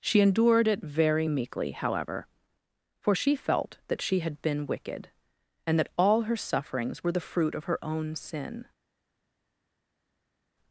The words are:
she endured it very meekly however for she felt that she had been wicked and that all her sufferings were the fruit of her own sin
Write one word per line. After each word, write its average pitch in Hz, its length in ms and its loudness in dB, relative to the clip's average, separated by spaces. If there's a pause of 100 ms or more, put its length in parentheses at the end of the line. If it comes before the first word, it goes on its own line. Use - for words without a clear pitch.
she - 180 2
endured 226 480 6
it 214 140 0
very 156 460 2
meekly 123 460 -2
however 95 540 -4 (760)
for 202 120 2
she 277 220 2
felt - 440 -2 (100)
that 185 120 -2
she 190 200 0
had 160 220 -6
been 147 260 -2
wicked - 400 -6 (580)
and 165 140 4
that - 180 -2
all 208 240 4
her 220 140 -2
sufferings 131 680 -4
were 175 100 0
the 175 80 0
fruit - 360 -2
of 156 80 -6
her - 200 -4
own 156 300 -4
sin - 520 -8 (2000)